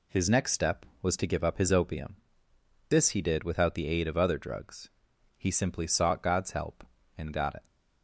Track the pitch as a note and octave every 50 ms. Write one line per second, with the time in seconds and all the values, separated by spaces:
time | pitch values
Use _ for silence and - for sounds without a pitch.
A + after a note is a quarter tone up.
0 | _ _ - G2 F2 F#2 A2+ C3 C3+ - - - E2 D#2+ E2 - - - _ _
1 | - F#2 - - - E2 F2+ D#2+ E2+ E2 - - F#2+ F2 F#2+ F2+ E2+ - E2 D2
2 | - - - - _ _ _ _ _ _ _ _ _ _ _ _ _ _ D3+ D#3+
3 | D3+ - - G#2 D#2+ F2 D#2+ D#2 - E2+ D#2+ - F2 E2+ - F2+ D#2 D2 E2 E2+
4 | E2 D#2+ D#2 E2 F2+ F2+ E2 C2+ - B1+ A1+ G1+ - - - - - - _ _
5 | _ _ _ _ _ _ _ _ - F#2+ F2+ - G2+ F2+ - - E2 D#2+ - -
6 | F2 E2+ F2+ - - F2 F2+ F#2 F#2 - - D#2+ D#2 D#2 - _ - - _ _
7 | _ _ _ - D#2+ D#2 D2+ D#2 C#2+ C#2+ - - _ _ _ _ _ _ _ _